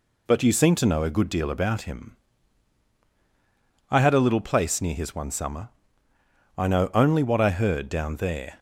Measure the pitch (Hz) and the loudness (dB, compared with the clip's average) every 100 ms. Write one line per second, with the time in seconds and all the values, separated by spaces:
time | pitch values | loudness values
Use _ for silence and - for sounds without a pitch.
0 | _ _ - 117 123 - 160 170 117 78 | _ _ 0 2 4 4 4 4 2 2
1 | 80 98 87 87 73 69 98 110 - 64 | 0 0 0 -2 -2 -2 -2 -4 -8 -12
2 | - _ _ _ _ _ _ _ _ _ | -16 _ _ _ _ _ _ _ _ _
3 | _ _ _ _ _ _ _ _ _ 135 | _ _ _ _ _ _ _ _ _ 2
4 | 143 139 123 113 - 127 85 - 90 76 | 4 4 2 0 0 -2 0 -2 -4 -4
5 | 76 80 71 - 71 73 107 _ _ _ | -8 -8 -8 -8 -8 -8 -14 _ _ _
6 | _ _ _ _ _ - 95 92 92 107 | _ _ _ _ _ -4 0 2 2 2
7 | 139 160 127 117 107 90 110 76 67 82 | 2 2 0 2 2 2 -2 -2 -4 -6
8 | 78 78 92 78 67 - | -4 -6 -6 -6 -10 -16